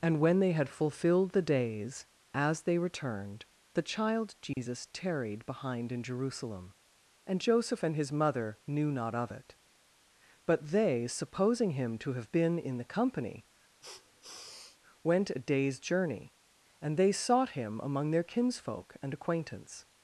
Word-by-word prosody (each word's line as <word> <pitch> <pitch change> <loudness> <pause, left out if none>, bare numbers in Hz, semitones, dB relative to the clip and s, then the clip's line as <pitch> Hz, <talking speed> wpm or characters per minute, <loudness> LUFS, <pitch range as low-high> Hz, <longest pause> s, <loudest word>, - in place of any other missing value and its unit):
And 165 -2 +3
when 165 +4 +7
they 190 -2 +5
had 145 -5 +1
fulfilled 170 +5 +3
the 195 0 +4
days, 120 -6 -1 0.3
as 150 +3 +1
they 175 0 +3
returned, 115 - -5 0.3
the 170 - +1
child 220 +3 -1
Jesus 125 -3 -6
tarried 125 - -4
behind 125 -3 -5
in 120 -1 -4
Jerusalem; 125 -6 -6 0.5
and 190 -1 0
Joseph 235 0 +3
and 160 -1 +1
his 150 -2 -1
mother 135 -8 +1
knew 150 0 0
not 115 -4 -2
of 120 0 -2
it. - - -15 0.9
But 155 -2 +2
they, 130 - +3
supposing 210 - +2
him 125 -6 -3
to 135 +4 -4
have 120 -4 -8
been 165 0 +3
in 135 -5 -5
the 120 - -7
company, 240 - -2 1.6
went 180 +4 +4
a - - -3
day's 135 0 +1
journey; 175 -4 -1 0.5
and 150 +1 -2
they 195 +2 +7
sought 245 +5 +4
him 110 -5 -5
among 140 +4 -1
their 165 +1 +3
kinsfolk 240 +6 -2
and 140 0 -6
acquaintance. 165 0 -5
150 Hz, 145 wpm, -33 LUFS, 125-180 Hz, 1.6 s, when